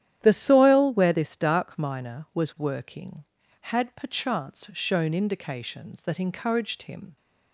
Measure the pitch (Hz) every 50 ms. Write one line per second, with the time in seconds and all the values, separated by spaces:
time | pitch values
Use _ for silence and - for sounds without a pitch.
0 | _ _ _ _ - 220 202 - - - 277 262 262 277 269 269 277 277 240 208
1 | 185 175 170 165 151 - - _ 165 151 160 180 175 - - - 156 143 135 131
2 | 127 120 117 139 160 _ _ 165 165 - - - 151 143 135 131 127 - - 147
3 | - - - 151 147 _ _ _ _ _ _ _ _ - 226 240 247 240 _ -
4 | - - - - - 269 226 170 135 - _ - - - - - - - 202 175
5 | 160 156 160 180 208 208 196 - - - 135 123 117 - - - 110 110 - -
6 | - - 165 180 185 185 175 - - 233 226 233 220 - - - - - 180 170
7 | - - 151 _ _ _ _ _ _ _